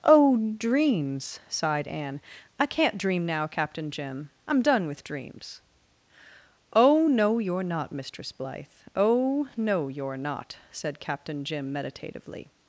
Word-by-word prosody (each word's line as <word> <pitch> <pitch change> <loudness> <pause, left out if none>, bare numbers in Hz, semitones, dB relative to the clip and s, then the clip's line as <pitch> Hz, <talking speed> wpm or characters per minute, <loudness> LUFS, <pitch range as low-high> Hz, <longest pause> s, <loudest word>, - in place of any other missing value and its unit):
"Oh 290 -4 +9 0.2
dreams," 225 - +1
sighed 150 -2 0
Anne. 140 -1 -7 0.4
"I 280 - +5
can't 290 -6 +2
dream 185 -3 0
now, 155 -2 -1
Captain 155 0 -4
Jim 145 -1 -8 0.2
I'm 295 -4 +3
done 245 - +4
with 145 -1 -9
dreams." 140 -4 -11 1.1
"Oh, 290 +8 +7
no, 225 -6 +4
you're 185 -4 -1
not, 165 -4 -4
Mistress 135 -2 -9
Blythe 135 +1 -9 0.3
oh, 255 +8 +3
no, 200 -10 0
you're 135 0 -6
not," 145 +1 -6 0.2
said 150 -2 -6
Captain 145 0 -6
Jim 140 -2 -5
meditatively. 145 0 -9
165 Hz, 130 wpm, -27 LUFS, 145-235 Hz, 1.1 s, Oh